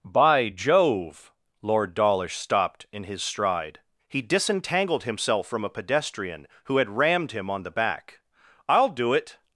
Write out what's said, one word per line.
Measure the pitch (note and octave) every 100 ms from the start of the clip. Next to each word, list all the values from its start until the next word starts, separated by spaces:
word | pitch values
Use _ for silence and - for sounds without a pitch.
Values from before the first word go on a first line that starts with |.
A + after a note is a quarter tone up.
'By | - B2+ D3+ C#3+ A2+
Jove!' | F#2 A2+ F#3 E3+ G#2 E2 - - _ _ _
Lord | G#2+ A2 G2
Dawlish | F2 G#2 G2 F2+ -
stopped | - G#2 F2+ _ -
in | G#2
his | F#2+ G2
stride. | - - G2+ F2 D#2 - _ _ _
He | C3+
disentangled | A2+ F#3+ - G3 - F3+ G3 C#3+
himself | B2 G#2+ - G#2+
from | - A2+
a | G#2
pedestrian | - F#2 C#3+ C#3+ - F#2 D#2+ C#2+ _
who | - C3+
had | A2
rammed | G#2+ D3+ F3 D#3
him | A2 F#2+
on | G2
the | F2
back. | A2+ A2+ D#2 - - _ _ _ _ -
'I'll | F#3 C4
do | B2+ A#2+
it!' | C#3+ - - _